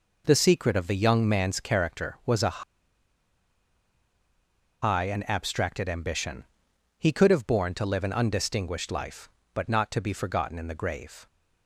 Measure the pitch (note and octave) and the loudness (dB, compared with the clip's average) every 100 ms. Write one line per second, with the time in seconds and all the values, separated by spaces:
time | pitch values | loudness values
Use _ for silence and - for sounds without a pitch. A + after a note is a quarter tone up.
0 | _ _ - C#3 - F3+ B2 F#2+ F2 G2 | _ _ 2 4 6 4 2 0 0 2
1 | A2 A2+ A2 G#2 F#2 - - G#2 E2+ - | 4 4 4 2 0 -2 0 0 0 -4
2 | D#2+ - - A2+ G2+ - - _ _ _ | -10 -6 -2 0 0 -4 -16 _ _ _
3 | _ _ _ _ _ _ _ _ _ _ | _ _ _ _ _ _ _ _ _ _
4 | _ _ _ _ _ _ _ _ A2 F#2 | _ _ _ _ _ _ _ _ 0 0
5 | F#2 G2+ - G2+ - - F2+ - F2+ E2+ | 0 -4 -2 -4 -2 -2 -2 -2 -6 -4
6 | E2 D#2 - B1+ - _ _ _ _ _ | -4 -6 -6 -10 -18 _ _ _ _ _
7 | D#3+ - G3 F3 - A2+ F2+ F#2 G2+ G2 | 0 4 6 6 2 0 0 -4 -2 -2
8 | F#2+ G2 A#2 G2 - A2 F2 E2+ - E2 | -2 0 0 0 -2 -4 -4 -6 -6 -6
9 | C2+ - - _ _ - F#2 A2 G#2+ A#2 | -8 -14 -20 _ _ -8 0 0 0 -2
10 | G#2 F#2+ F#2 F2 - E2+ E2 D#2+ F#2 C#2+ | -4 -4 -2 -2 -2 -6 -8 -6 -6 -6
11 | C2 - - _ _ _ | -12 -20 -20 _ _ _